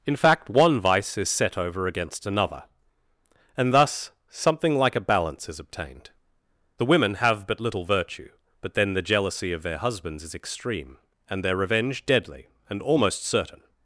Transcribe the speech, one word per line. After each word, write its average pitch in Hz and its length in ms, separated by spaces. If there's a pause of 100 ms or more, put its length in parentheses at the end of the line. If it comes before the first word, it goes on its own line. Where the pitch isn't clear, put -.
In 143 100
fact, - 340
one 135 320
vice 95 360
is 98 120
set - 300
over 90 260
against 87 400
another; 98 380 (920)
and 127 160
thus, 139 400 (180)
something 160 460
like 131 200
a 104 120
balance 85 400
is 80 120
obtained. 71 500 (720)
The 120 60
women 123 300
have 107 300
but 107 140
little 104 260
virtue, 95 440 (320)
but 98 120
then 101 220
the 92 80
jealousy 98 480
of 82 100
their 82 160
husbands 80 460
is 80 100
extreme, 73 640 (320)
and 95 160
their 92 100
revenge 113 520
deadly 78 400 (200)
and 101 140
almost 123 460
certain. - 340 (240)